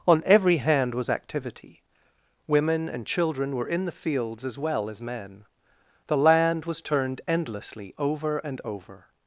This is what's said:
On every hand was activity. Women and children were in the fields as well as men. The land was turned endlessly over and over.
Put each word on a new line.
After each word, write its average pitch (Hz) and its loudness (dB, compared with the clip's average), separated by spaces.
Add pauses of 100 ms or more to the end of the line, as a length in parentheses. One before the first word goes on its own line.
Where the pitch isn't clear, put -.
On 160 6
every 185 6
hand 131 2
was 123 -2
activity. - -6 (680)
Women 160 2
and 120 -8
children 143 -2
were 123 -2
in 175 -2
the 180 -4
fields 120 -4
as 127 -6
well 139 -2
as 107 -10
men. 104 -10 (640)
The 151 2
land 160 4
was 165 -6
turned 131 -2
endlessly 113 -4
over 151 -2
and 135 -6
over. 101 -10 (180)